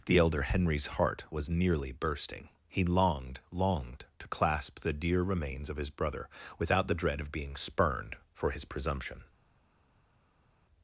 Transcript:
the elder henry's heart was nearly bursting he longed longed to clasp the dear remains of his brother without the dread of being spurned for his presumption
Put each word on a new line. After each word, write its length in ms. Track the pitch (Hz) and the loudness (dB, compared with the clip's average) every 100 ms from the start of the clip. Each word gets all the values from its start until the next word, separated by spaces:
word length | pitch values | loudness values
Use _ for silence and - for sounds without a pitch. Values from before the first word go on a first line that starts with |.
| - | 6
the 100 | 90 | 6
elder 240 | 82 78 | 6 2
henry's 560 | 65 92 87 76 - - | 2 2 2 2 -2 0
heart 280 | 76 - - | 0 0 -6
was 180 | 78 76 | -4 0
nearly 440 | 85 90 78 67 | 2 2 2 -2
bursting 580 | 67 80 71 - - - _ _ | -4 -4 -2 -6 -6 -16 _ _
he 160 | - | 0
longed 560 | 85 90 92 73 65 65 _ | 2 6 4 2 -6 -12 _
longed 540 | 90 95 85 62 64 - _ | 0 0 0 -4 -12 -18 _
to 100 | - | -10
clasp 520 | - 80 76 - - | 0 2 2 -4 -4
the 140 | - | -4
dear 280 | 73 85 90 | 0 2 2
remains 480 | 90 92 71 67 71 | 2 0 -2 -6 -6
of 80 | 73 | -4
his 140 | 71 | -6
brother 360 | - 78 67 - - - - | -2 -4 -4 -10 -14 -18 -6
without 300 | - 92 - | 2 2 2
the 80 | |
dread 260 | 80 82 71 | 0 0 0
of 100 | 73 | -4
being 240 | 73 69 | -6 -6
spurned 640 | 69 - - 82 58 52 - _ | -4 -2 2 2 2 -8 -14 _
for 160 | - 73 | -4 -2
his 160 | 67 | -2
presumption 600 | - 73 76 69 - 50 - _ _ _ _ _ _ _ _ _ _ _ _ _ _ _ | -6 -2 -2 -2 -6 -12 -16 _ _ _ _ _ _ _ _ _ _ _ _ _ _ _